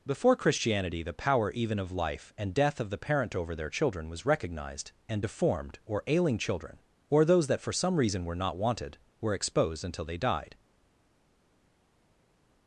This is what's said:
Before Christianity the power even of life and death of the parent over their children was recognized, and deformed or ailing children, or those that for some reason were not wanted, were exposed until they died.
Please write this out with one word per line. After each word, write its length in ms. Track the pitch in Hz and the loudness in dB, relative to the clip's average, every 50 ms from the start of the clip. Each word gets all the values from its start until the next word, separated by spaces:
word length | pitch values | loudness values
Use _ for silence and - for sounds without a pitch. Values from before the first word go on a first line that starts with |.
| _ | _
Before 320 | 131 139 - - 247 254 | -4 -4 4 4 4 4
Christianity 680 | - - 165 135 - - 117 107 101 92 87 82 82 80 | 6 4 2 2 4 2 2 2 2 0 0 -2 -2 -4
the 100 | 82 80 | -6 -6
power 380 | - - 143 139 123 107 95 | -2 0 2 2 4 2 0
even 260 | - 120 117 107 110 | 0 -2 -2 0 0
of 140 | 101 95 87 | -2 -2 -4
life 420 | 90 92 85 78 73 67 - - _ | -2 -2 -2 -2 -2 -6 -10 -18 _
and 200 | - 107 98 90 | -6 -6 0 2
death 240 | 135 143 143 - - | 4 4 4 2 -2
of 100 | 120 98 | -4 -4
the 80 | 101 | -4
parent 380 | 95 - - 151 143 120 98 - | -6 -2 -2 0 0 0 -2 -2
over 200 | 92 85 82 85 | -4 -4 -2 -4
their 140 | 76 78 78 | -4 -4 -6
children 400 | - - 160 135 95 85 78 80 | -2 0 0 0 0 -2 -8 -8
was 160 | 85 80 - | -10 -4 0
recognized, 680 | 131 151 - - 87 85 78 71 69 71 73 - - _ _ _ | 0 0 0 -2 -8 -6 -8 -8 -8 -10 -10 -12 -14 _ _ _
and 140 | - 113 104 | -6 -4 -2
deformed 600 | 101 104 - - 180 156 101 76 71 69 - - _ | -2 -4 -2 0 0 2 2 0 -4 -10 -14 -16 _
or 180 | - 107 101 - | -4 -4 -4 -2
ailing 300 | - 147 175 180 156 120 | 0 0 2 2 2 0
children, 420 | 101 - - 101 85 - - - - _ _ _ _ _ _ | 0 0 -2 -4 -4 -6 -12 -16 -18 _ _ _ _ _ _
or 160 | 143 151 160 | 4 6 8
those 220 | 151 180 180 151 | 8 6 6 6
that 120 | 123 120 - | 2 0 -2
for 140 | - 120 - | 0 -4 -2
some 240 | - - 185 185 | 0 0 2 2
reason 260 | 160 127 104 101 92 87 | 4 2 2 2 0 -2
were 100 | 85 85 | -4 -4
not 220 | 87 92 92 76 | -2 -2 -2 -2
wanted, 420 | 90 101 117 117 - 73 71 71 - _ _ _ _ | 0 -2 -2 -2 -2 -6 -10 -12 -16 _ _ _ _
were 140 | - 110 101 | -2 -2 -2
exposed 500 | 90 - - _ 156 123 85 80 78 - | -2 -4 0 _ 2 2 2 0 -4 -6
until 220 | 87 82 - 82 | -8 -6 -6 -6
they 100 | 76 85 | -6 -4
died. 400 | 87 123 123 98 73 - - - _ _ _ _ _ _ _ _ _ _ _ _ _ _ _ _ _ _ _ _ _ _ _ _ _ _ _ _ _ _ _ _ _ _ _ _ _ _ _ _ _ _ | -2 -2 -2 -2 -2 -4 -10 -20 _ _ _ _ _ _ _ _ _ _ _ _ _ _ _ _ _ _ _ _ _ _ _ _ _ _ _ _ _ _ _ _ _ _ _ _ _ _ _ _ _ _